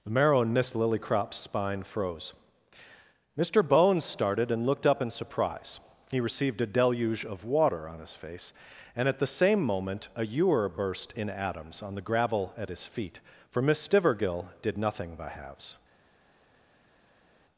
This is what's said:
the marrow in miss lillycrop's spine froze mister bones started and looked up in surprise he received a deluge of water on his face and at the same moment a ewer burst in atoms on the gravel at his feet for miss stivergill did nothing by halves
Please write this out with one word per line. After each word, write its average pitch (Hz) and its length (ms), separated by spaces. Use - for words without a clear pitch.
the 107 80
marrow 135 300
in 113 100
miss 127 220
lillycrop's 113 640
spine 98 460
froze 90 500
mister 175 240
bones 165 420
started 110 460
and 117 160
looked 139 220
up 139 160
in 120 100
surprise - 720
he 131 120
received 117 400
a 117 60
deluge 120 580
of 95 180
water 117 460
on 82 100
his 78 160
face 85 380
and 127 140
at 131 100
the 135 80
same 202 340
moment 98 540
a 113 100
ewer 120 440
burst 95 440
in 104 160
atoms 87 540
on 98 120
the 101 60
gravel 110 540
at 101 140
his 87 160
feet - 340
for 123 100
miss 151 240
stivergill 101 600
did 98 160
nothing 101 380
by 78 120
halves 69 520